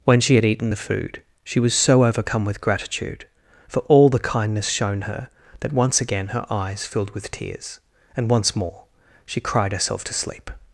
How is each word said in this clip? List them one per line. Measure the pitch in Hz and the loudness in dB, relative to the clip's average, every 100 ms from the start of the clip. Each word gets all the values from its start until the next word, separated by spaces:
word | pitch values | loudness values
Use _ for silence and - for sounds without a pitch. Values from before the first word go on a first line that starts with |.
When | - 123 | 6 4
she | - | 6
had | 127 | 4
eaten | 110 110 117 | 4 0 -4
the | 104 | -4
food, | - 101 - - _ _ | -4 -4 -4 -12 _ _
she | - 127 | -4 0
was | 120 | 0
so | - - 131 117 | 2 4 6 6
overcome | 113 - 113 104 | 2 -2 -2 -2
with | 101 | -2
gratitude | - 98 - - - - - _ _ _ _ | -2 -2 -4 -8 -8 -10 -18 _ _ _ _
for | - - | -6 6
all | 143 143 | 8 8
the | 123 | 4
kindness | - 120 107 107 - | -2 -2 -2 -2 -2
shown | - 104 101 | -2 -2 -2
her | 98 - 131 _ _ - | -6 -8 -12 _ _ -10
that | - | -2
once | 139 127 - | 0 2 0
again | 120 98 98 | -2 -4 -4
her | 120 - | -6 -4
eyes | 107 95 98 - | -4 -4 -8 -6
filled | 113 98 | -4 -4
with | - - | -8 -12
tears, | - 104 - - - _ _ _ - | -10 -10 -10 -14 -18 _ _ _ -4
and | 117 | 2
once | 120 107 113 | 2 2 -2
more | 87 - _ _ _ _ - | -6 -8 _ _ _ _ -8
she | - | -6
cried | - 120 98 | -2 -2 -2
herself | 95 - - - | -4 -4 -6 -6
to | |
sleep. | - - - - - - | -8 -8 -12 -16 -16 -18